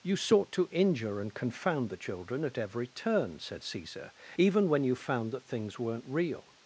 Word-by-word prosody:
'You 195 +2 +1
sought 200 +2 +4
to 180 -2 +2
injure 140 - +2
and 105 0 -6
confound 125 - -1
the 95 - -8
children 110 - -5
at 135 -4 -3
every 120 +2 -3
turn,' 170 - 0
said - - -9
Caesar, - - -8 0.3
'even 200 +1 +6
when 145 -2 +4
you 125 -1 +3
found 125 -3 -2
that 135 -2 -6
things 110 -5 -6
weren't 115 0 -3
real.' 165 +6 -2
130 Hz, 190 wpm, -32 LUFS, 115-175 Hz, 0.3 s, even